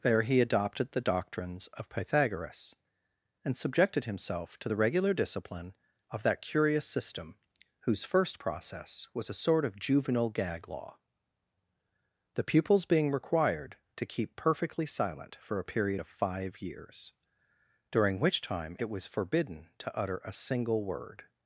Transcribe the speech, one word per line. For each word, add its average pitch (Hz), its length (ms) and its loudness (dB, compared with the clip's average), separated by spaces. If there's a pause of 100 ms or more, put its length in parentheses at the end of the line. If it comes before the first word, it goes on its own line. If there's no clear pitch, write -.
There 113 220 6
he 127 180 6
adopted 117 520 2
the 131 80 0
doctrines 90 720 -2
of - 160 -10
Pythagoras, 104 840 -2 (720)
and 127 100 0
subjected 147 500 2
himself 92 540 -4
to - 100 -6
the 110 80 0
regular 170 380 2
discipline 92 640 -4 (340)
of 107 140 -8
that 110 180 2
curious 151 440 2
system - 520 -6 (420)
whose - 260 0
first - 340 2
process - 760 -6
was 117 160 -4
a - 140 -4
sort 160 220 4
of 101 140 -6
juvenile 127 500 2
gag 87 400 -4
law, - 280 -10 (1400)
the 127 80 0
pupils 180 420 4
being 151 260 4
required 135 640 0 (220)
to 113 80 -2
keep - 320 -4
perfectly 160 480 0
silent 87 560 -4
for 101 180 -4
a 90 60 -4
period 98 360 0
of 98 80 -6
five 95 540 -4
years, 80 520 -8 (760)
during 101 300 4
which 165 220 2
time 85 360 -6
it 110 120 -4
was 98 160 -4
forbidden 95 640 -2 (100)
to - 180 -6
utter 95 240 -2
a 104 120 -10
single 113 520 0
word. 95 420 -8 (180)